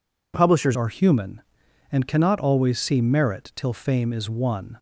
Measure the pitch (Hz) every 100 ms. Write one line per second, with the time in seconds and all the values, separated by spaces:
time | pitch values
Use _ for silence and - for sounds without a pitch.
0 | _ _ _ - 175 165 139 120 117 -
1 | 190 127 98 101 _ _ _ _ _ 139
2 | 127 151 170 208 139 135 131 120 - 135
3 | 117 147 131 95 - - 131 113 - 127
4 | 120 113 104 113 127 104 101 117